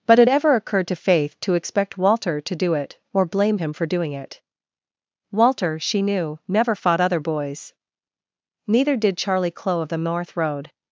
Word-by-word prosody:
But 230 +1 +8
it 240 0 +9
ever 285 +2 +4
occurred 200 -5 -1
to 185 - -2
Faith 160 -4 +1
to 190 - 0
expect 195 +3 -1
Walter 190 -5 +1
to 185 +5 -5
do 175 0 0
it, 145 -3 -4 0.2
or 190 -1 +3
blame 200 +4 +1
him 155 -4 -4
for 165 +2 -3
doing 165 -3 -2
it. 140 -1 -12 0.9
Walter, 200 -8 +2
she 200 +5 0
knew, 175 -6 -2
never 220 +3 +2
fought 175 -2 +1
other 180 -2 +2
boys. 145 -2 -5 0.9
Neither 265 +6 +3
did 210 -6 0
Charlie 185 -3 0
Clow 175 -1 -3
of 155 - -7
the 165 - -3
north 170 +2 -4
road. 150 -3 -3
180 Hz, 180 wpm, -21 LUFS, 160-205 Hz, 0.9 s, it